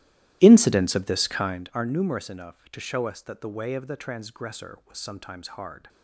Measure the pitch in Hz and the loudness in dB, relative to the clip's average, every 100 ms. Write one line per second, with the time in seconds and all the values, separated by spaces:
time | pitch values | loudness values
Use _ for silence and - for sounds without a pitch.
0 | _ _ _ _ 190 233 - 104 90 98 | _ _ _ _ 10 10 8 2 0 -2
1 | 92 95 - - 98 90 90 120 117 151 | -2 -4 -4 -4 -6 -6 -10 -8 -4 -4
2 | 190 113 - 92 87 - - - - 131 | -4 -6 -10 -16 -16 -20 -20 -16 -8 -6
3 | 117 98 - 107 110 104 117 135 131 143 | -6 -8 -16 -12 -10 -8 -8 -8 -10 -12
4 | - 117 107 - 113 - - - _ - | -10 -12 -14 -14 -14 -14 -18 -18 _ -16
5 | - 98 - 92 87 - 92 76 - _ | -14 -14 -16 -18 -16 -14 -14 -14 -20 _